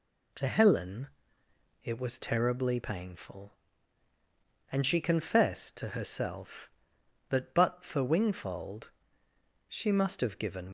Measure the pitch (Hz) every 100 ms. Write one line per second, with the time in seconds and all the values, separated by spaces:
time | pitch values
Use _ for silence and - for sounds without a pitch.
0 | _ _ _ - 131 135 220 107 90 101
1 | 139 _ _ _ _ _ _ _ - 117
2 | 127 - - 117 120 123 127 123 - 95
3 | 92 90 - 98 101 _ _ _ _ _
4 | _ _ _ _ _ _ _ 139 135 170
5 | - 165 - 233 131 90 - - 110 120
6 | 104 - 104 92 95 - - _ _ _
7 | _ _ _ 131 127 - 180 - - 143
8 | 127 170 226 190 98 87 85 107 - _
9 | _ _ _ _ _ _ _ - 214 196
10 | 190 - 117 - 104 92 90